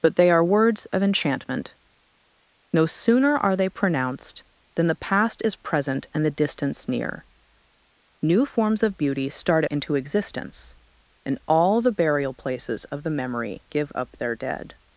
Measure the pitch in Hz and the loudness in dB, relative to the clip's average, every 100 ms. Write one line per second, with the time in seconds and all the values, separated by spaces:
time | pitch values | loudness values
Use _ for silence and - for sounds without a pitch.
0 | 165 - 180 170 170 208 226 214 - 190 | 2 4 6 6 6 4 4 2 -2 0
1 | 196 196 147 131 - 131 - _ _ _ | 2 2 0 -2 -4 -6 -6 _ _ _
2 | _ _ _ _ _ _ _ 165 160 - | _ _ _ _ _ _ _ 0 2 0
3 | - 240 277 294 196 190 190 - 190 151 | 2 4 4 2 0 0 -2 0 0 2
4 | 127 135 - - _ _ _ - 165 - | -2 -4 -12 -16 _ _ _ 0 0 0
5 | - 196 226 - 226 - - 151 139 135 | 0 2 2 0 -4 -4 -2 -2 0 -4
6 | - 156 156 147 147 - 139 - - 120 | -4 -2 -2 0 -2 -2 -4 -4 -4 -4
7 | - - - _ _ _ _ _ _ _ | -4 -8 -18 _ _ _ _ _ _ _
8 | _ _ 156 180 277 - 214 214 214 196 | _ _ 2 2 2 0 0 2 0 0
9 | 143 135 135 - - 160 156 147 - 143 | -2 -2 -6 -4 2 2 2 -2 -2 -2
10 | 139 208 - - - - - - _ _ | 0 -4 -4 -8 -10 -12 -14 -18 _ _
11 | _ _ - 135 - 160 180 220 240 202 | _ _ -8 -8 0 2 4 2 0 2
12 | 160 147 135 135 135 123 - 110 - 143 | 2 2 -2 -4 -6 -6 -4 -6 -6 -6
13 | 156 147 127 120 113 - _ 147 147 - | -4 -4 -4 -4 -6 -8 _ -4 -4 -6
14 | 127 - 120 117 131 - - - _ | -8 -6 -6 -4 -6 -6 -10 -18 _